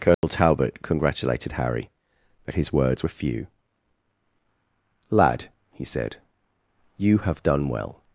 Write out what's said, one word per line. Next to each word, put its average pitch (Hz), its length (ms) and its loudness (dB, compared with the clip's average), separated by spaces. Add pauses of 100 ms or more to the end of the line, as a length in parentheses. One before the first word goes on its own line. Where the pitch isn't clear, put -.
Colonel 85 260 4
Talbot 76 540 2
congratulated 71 720 -2
Harry, 60 380 -4 (520)
but - 120 -12
his 82 180 -2
words 65 320 0
were 76 120 -6
few. 57 340 -6 (1600)
"Lad," 76 380 2 (240)
he - 140 -12
said, - 320 -6 (800)
"you 104 200 4
have 87 240 -2
done 71 280 2
well." 53 320 -8 (120)